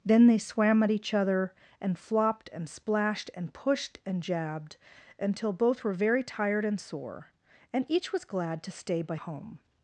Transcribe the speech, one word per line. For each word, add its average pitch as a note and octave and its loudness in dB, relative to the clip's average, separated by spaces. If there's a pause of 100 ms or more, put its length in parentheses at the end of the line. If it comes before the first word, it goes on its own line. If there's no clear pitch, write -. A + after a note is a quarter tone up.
Then A3+ 8
they A3+ 8
swam A3 2
at G#3+ 2
each G#3+ -2
other F#3+ 2 (260)
and F#3+ -2
flopped A3 -2
and E3 -8
splashed G#3+ -2
and F3+ -8
pushed - -2
and F#3 -4
jabbed D#3 -4 (420)
until G3+ -2
both A#3 2
were G#3 -2
very G#3+ 0
tired G#3 -2
and G#3 -2
sore, C#3 -12 (400)
and C4 0
each F4 0
was F#4 -4
glad E3 -4
to F#3+ -10
stay E3 -4
by D#3+ -6
home. F#3 -10 (240)